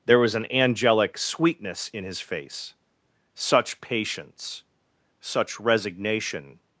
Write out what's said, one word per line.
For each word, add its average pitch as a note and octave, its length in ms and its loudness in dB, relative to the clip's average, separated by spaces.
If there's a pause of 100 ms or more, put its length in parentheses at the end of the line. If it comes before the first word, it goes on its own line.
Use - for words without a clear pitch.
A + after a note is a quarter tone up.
There B2 140 8
was A2+ 160 2
an A2+ 160 -6
angelic A#2 640 2
sweetness D#3+ 760 -2
in G2+ 100 -8
his F#2 180 -8
face - 520 -10 (640)
such - 460 0
patience! - 800 -8 (560)
such - 400 -2
resignation! G#2 1000 -2 (180)